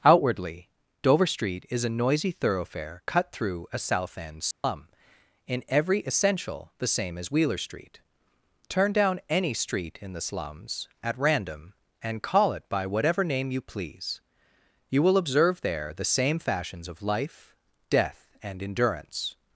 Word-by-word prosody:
Outwardly, 100 - +6 0.4
Dover 150 +8 +7
Street 95 - -2
is 120 -1 0
a - - 0
noisy 130 +10 +2
thoroughfare 90 - -3
cut 175 0 +1
through 90 - -4
a - - -3
South 90 0 -1
End 80 -1 -10
slum, - - -2 0.6
in 125 0 -3
every 155 +9 +4
essential 200 -3 +1
the - - -2
same 90 -1 0
as 90 - -6
Wheeler 155 0 +2
Street. - - -9 0.7
Turn 195 +2 +3
down 195 -3 +4
any 175 -7 +2
street 85 -7 -3
in 95 -2 -10
the 85 - -8
slums, 75 -1 -5 0.2
at 115 +2 -2
random, 95 - +1 0.3
and 115 -1 -5
call 200 0 +5
it - - -9
by 95 -1 -2
whatever 155 - +2
name 135 -6 -1
you 130 0 -2
please, 95 - -7 0.7
you 140 +3 +4
will 185 +2 +7
observe 175 +1 +4
there 75 -2 -3
the - - -4
same 140 +5 +3
fashions 90 - -4
of 85 +1 -12
life, 105 +9 -3 0.4
death, - - +2 0.2
and 95 -2 -8
endurance. 105 +4 -1
120 Hz, 155 wpm, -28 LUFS, -, 0.7 s, Dover